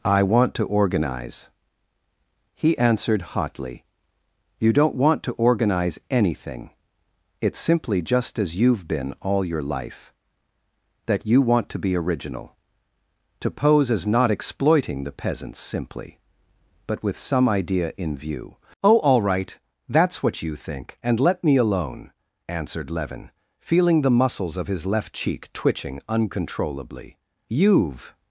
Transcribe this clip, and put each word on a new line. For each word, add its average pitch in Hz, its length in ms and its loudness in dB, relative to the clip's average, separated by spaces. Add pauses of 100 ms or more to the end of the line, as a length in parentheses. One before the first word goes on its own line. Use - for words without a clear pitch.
I 101 200 4
want 110 320 2
to 110 100 0
organize..." 78 840 -2 (1040)
he 160 240 2
answered 110 540 0
hotly. 67 520 -6 (720)
"You 113 140 4
don't 147 220 2
want 143 280 2
to 123 100 -4
organize 104 680 2 (100)
anything; 78 640 -2 (680)
it's 101 200 -2
simply 123 420 0
just 123 380 -2
as 85 160 -4
you've 104 320 2
been 67 340 -4
all 98 240 0
your 82 160 -4
life, 67 500 -8 (960)
that 104 220 -2
you 117 120 6
want 120 300 2
to - 100 -8
be 92 160 0
original 76 600 -4 (840)
to 110 100 -2
pose 147 400 4
as 95 160 0
not 117 240 4
exploiting 120 720 0
the 69 80 -6
peasants 71 480 -6
simply, 62 600 -8 (680)
but 107 160 -6
with 101 160 -2
some 127 280 2
idea 92 480 0
in 80 220 -4
view." 67 400 -8 (260)
"Oh, 220 160 6
all 131 220 4
right, 95 340 -2 (320)
that's 165 360 0
what - 180 -2
you 80 140 -4
think, 71 480 -10
and 120 160 2
let 170 240 2
me 143 140 4
alone!" 87 540 -2 (360)
answered 80 420 -6
Levin, 65 400 -6 (300)
feeling 170 420 2
the 127 160 4
muscles 98 400 0
of 87 100 -4
his 90 200 -4
left 104 260 -2
cheek - 400 -6
twitching 71 560 -4
uncontrollably. 73 1080 -4 (320)
"You've 120 680 2 (160)